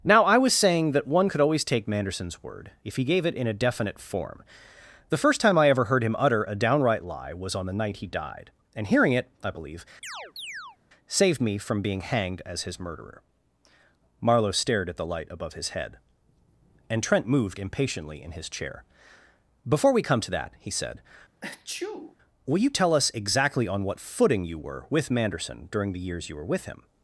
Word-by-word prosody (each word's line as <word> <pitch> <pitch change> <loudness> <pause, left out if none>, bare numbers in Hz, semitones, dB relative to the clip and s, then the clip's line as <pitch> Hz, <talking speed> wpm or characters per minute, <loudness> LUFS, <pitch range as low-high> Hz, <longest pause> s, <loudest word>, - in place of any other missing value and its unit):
"Now 215 +2 +9
I 240 - +7
was 255 -1 +5
saying 170 -6 +5
that 145 -1 +1
one 180 +7 +4
could 155 -6 0
always 150 +1 +3
take 115 -6 -1
Manderson's 95 -4 -4
word - - -15
if - - -10
he 130 - 0
gave 170 +4 +2
it 170 - 0
in 125 -2 -3
a 110 - -1
definite 120 +1 -2
form. - - -8 0.7
The 155 - +1
first 295 -1 +4
time 210 -7 +6
I 150 -2 +8
ever 130 -3 +4
heard 130 -2 +2
him 110 0 0
utter 115 -6 +3
a 105 - -7
downright 115 -3 +2
lie 90 - -10
was 95 +3 -6
on 95 -1 -5
the 95 - -7
night 105 -1 -3
he 105 - -10
died; 90 - -9 0.2
and 110 - -6
hearing 130 - +5
it, 125 0 0
I - - -4
believe, 80 +1 -13 1.2
saved 180 -9 +3
me 105 -4 -1
from 105 -2 -3
being 95 -2 -3
hanged 90 0 -3
as 90 -2 -6
his 90 0 -10
murderer." 85 -4 -13 1.0
Marlowe 115 -3 +3
stared 95 -1 +1
at 85 - -10
the - - -5
light 80 -2 -7
above - - -10
his - - -5
head, - - -8 0.9
and 115 0 -2
Trent 200 -9 +2
moved 105 -8 0
impatiently 95 - -5
in - - -15
his - - -10
chair. - - -9 0.8
"Before 275 - +5
we 220 -5 +3
come - - +1
to - - -6
that," - - -5
he - - -13
said, - - -4 1.4
"will 165 - +1
you 275 - +4
tell 180 - +3
us 145 -4 +5
exactly 120 +3 +1
on 100 0 -3
what 100 - -5
footing 220 - +2
you 85 -2 -9
were - - -12
with 150 -1 0
Manderson 115 -5 -3
during 100 -2 -2
the 90 +1 -9
years 85 -2 -7
you 75 - -11
were 75 - -11
with - - -3
him." - - -14
115 Hz, 200 wpm, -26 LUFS, 95-145 Hz, 1.4 s, Now